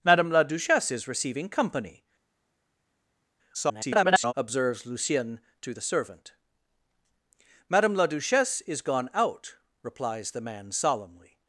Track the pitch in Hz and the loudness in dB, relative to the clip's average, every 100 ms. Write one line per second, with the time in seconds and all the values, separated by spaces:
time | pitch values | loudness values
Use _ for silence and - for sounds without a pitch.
0 | 175 175 170 160 147 156 - 302 - 123 | 6 6 6 4 4 -2 2 2 2 -6
1 | 120 123 135 123 190 - 233 139 98 - | -6 -6 -4 -4 -4 -2 0 -2 -6 -16
2 | _ _ _ _ _ _ _ _ _ _ | _ _ _ _ _ _ _ _ _ _
3 | _ _ _ _ _ - 147 110 127 208 | _ _ _ _ _ -4 -4 -2 0 4
4 | 190 185 120 131 113 131 127 113 120 120 | 6 4 4 -2 -2 0 0 -2 -8 -6
5 | - 143 117 113 _ _ - 117 - 170 | -2 -2 -2 -10 _ _ -14 -10 -4 -4
6 | 113 90 - _ _ _ _ _ _ _ | -4 -14 -20 _ _ _ _ _ _ _
7 | _ _ _ _ _ _ _ 185 214 196 | _ _ _ _ _ _ _ 2 4 2
8 | 165 151 - 262 247 - - 147 - 131 | 0 0 0 2 2 -4 -6 -6 -2 -2
9 | 127 196 233 - - - _ _ 120 - | -2 -2 -2 -2 -18 -20 _ _ -14 -6
10 | 123 113 98 123 113 104 101 92 160 120 | -6 -4 -8 -10 -10 -12 -8 -2 0 -2
11 | 95 87 - _ | -6 -20 -20 _